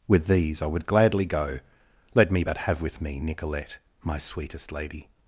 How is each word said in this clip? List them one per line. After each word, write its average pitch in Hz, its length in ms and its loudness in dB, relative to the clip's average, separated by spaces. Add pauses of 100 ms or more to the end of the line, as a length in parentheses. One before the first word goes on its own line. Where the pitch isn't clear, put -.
With 87 200 4
these 82 340 2
I 78 60 -2
would 78 180 -2
gladly 104 400 4
go, 73 340 -4 (540)
let 101 180 6
me 90 120 2
but 80 180 -2
have 80 220 -2
with 80 200 -6
me 71 180 -6
Nicolette, 76 600 -6 (240)
my 76 140 -4
sweetest - 540 -6
lady." 76 380 -10 (200)